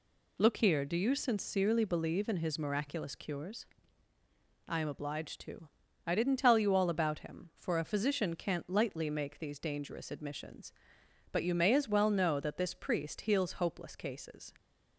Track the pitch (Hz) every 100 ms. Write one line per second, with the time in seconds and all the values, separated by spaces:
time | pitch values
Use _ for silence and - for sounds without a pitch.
0 | _ _ _ - 214 - 214 151 143 170
1 | 202 277 - 208 - 196 196 233 208 170
2 | 160 175 208 185 160 156 147 143 143 165
3 | 147 - - 143 165 226 - _ _ _
4 | _ _ _ _ _ _ - 165 156 143
5 | 147 151 156 - - - 156 _ _ _
6 | - 180 247 262 254 226 202 190 175 160
7 | 156 151 - - - _ - 165 160 208
8 | 240 277 180 165 - 175 - 190 233 160
9 | 156 151 143 - 147 143 160 147 143 -
10 | - 147 147 147 - - - - - -
11 | - _ - 165 180 175 175 277 277 208
12 | 214 202 180 143 151 - 180 - - 208
13 | 143 - - 202 180 - 175 - - -
14 | 151 131 - - - - _ _ _